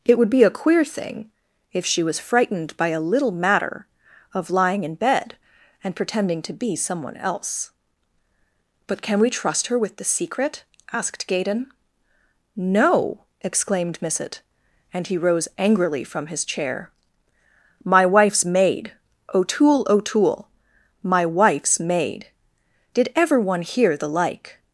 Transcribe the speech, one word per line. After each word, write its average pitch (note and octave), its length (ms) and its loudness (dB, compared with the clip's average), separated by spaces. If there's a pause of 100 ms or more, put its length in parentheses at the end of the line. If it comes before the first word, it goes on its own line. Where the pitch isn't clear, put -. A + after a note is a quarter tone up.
It A#3+ 120 6
would A3+ 140 2
be B3+ 140 6
a F#3+ 60 6
queer E4 340 2
thing - 460 -10 (420)
if F3+ 140 -4
she - 160 -2
was D#3+ 160 -2
frightened A3 580 -2
by E3 120 -2
a D#3+ 120 -2
little G#3+ 320 0
matter F3+ 540 -2 (480)
of F3+ 160 -6
lying F3+ 340 0
in D#3 100 -6
bed A3+ 420 -2 (480)
and F#3 120 -6
pretending F#3 480 -2
to - 100 -10
be A3+ 200 -4
someone E3 440 -6
else." - 540 -6 (1120)
"But - 160 -6
can G#3 180 0
we A#3 100 4
trust - 360 -2
her B3 120 -2
with G#3+ 200 -4
the G3 60 -12
secret?" - 600 -4 (280)
asked - 340 -8
Gaydon. G3 440 -2 (880)
"No!" G#3 680 0 (180)
exclaimed F3 580 -4
Misset, - 400 -8 (520)
and F3+ 140 -6
he F#3 120 -4
rose E3+ 300 0 (100)
angrily F3+ 460 2
from D3 240 -10
his E3 180 -8
chair. D3 460 -8 (920)
"My F#3 220 6
wife's G3+ 380 4
maid F3+ 500 0 (400)
O'Toole C#4 560 4
O'Toole G3+ 580 2 (540)
my F#3 220 2
wife's E3 560 2
maid. E3+ 500 -4 (640)
Did A#3+ 220 2
ever D#4+ 240 2
one F#3 240 0
hear E3+ 360 2
the D3+ 100 -6
like?" D#3+ 520 -4 (140)